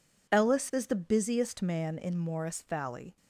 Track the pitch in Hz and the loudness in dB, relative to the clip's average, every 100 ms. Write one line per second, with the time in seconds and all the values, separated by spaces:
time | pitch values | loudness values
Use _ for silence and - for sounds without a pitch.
0 | _ _ _ 208 220 269 - 262 220 214 | _ _ _ 4 6 2 2 -4 0 -2
1 | 170 220 214 233 240 - 180 165 160 160 | 2 2 2 0 0 -2 -2 0 -2 -4
2 | 180 175 165 160 160 - - 160 135 123 | -4 -2 -2 -4 -6 -8 -6 -6 -4 -8
3 | 156 _ | -14 _